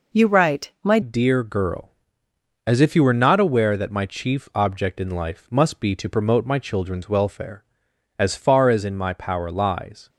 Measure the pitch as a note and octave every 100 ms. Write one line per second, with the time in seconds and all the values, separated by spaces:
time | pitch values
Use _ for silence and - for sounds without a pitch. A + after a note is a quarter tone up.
0 | _ G#3+ A3+ G3 E3+ C#3+ - _ G3 G#3+
1 | B2 A#2 B2 B2+ A2 G#2 F#2 - - _
2 | _ _ _ _ _ _ - A#2+ D3 F3
3 | C3+ A#2+ B2+ G3 F#3+ B2 G#2+ G2+ F#2+ G2+
4 | F#2+ - B2+ C3+ - G#2 G2+ F#2+ F#2+ -
5 | F#2 F2 E2 - _ B2+ D#3+ - G#2 F#2+
6 | G2+ A2+ G#2+ A#2 A#2 C#3 - G2+ F#2 F#2
7 | F2+ G2+ G2+ - F#2 G#2 _ _ _ _
8 | _ - G2 - - C3+ B2+ A2 G2+ G2
9 | F#2 F2+ - F2+ E2+ F2 G2+ F2 - G#2+
10 | -